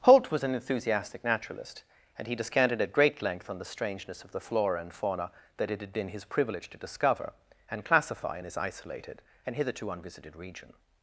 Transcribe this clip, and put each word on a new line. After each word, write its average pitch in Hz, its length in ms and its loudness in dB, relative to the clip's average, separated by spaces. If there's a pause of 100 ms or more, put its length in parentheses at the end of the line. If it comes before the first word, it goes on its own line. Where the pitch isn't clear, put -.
Holt 254 260 10
was 143 120 0
an 131 120 0
enthusiastic 113 680 -2
naturalist, - 600 -4 (340)
and - 100 -8
he 120 60 -4
descanted 120 480 2
at 98 100 0
great 143 300 4
length 92 300 -4
on 92 80 -8
the 90 120 -10
strangeness 98 520 -8
of 95 80 -18
the 95 80 -6
flora 101 420 0
and 85 100 -10
fauna 90 380 -4 (280)
that 107 120 -2
it 104 100 -4
had 98 140 -12
been 101 160 -2
his 101 160 -10
privilege 110 460 -2
to - 60 -16
discover - 560 0 (360)
and 107 160 -6
classify 90 540 2
in 90 60 -10
this 87 140 -8
isolated 82 640 -8 (240)
and 123 120 -6
hitherto 123 340 -2
unvisited 82 460 -12
region. 90 360 -14 (300)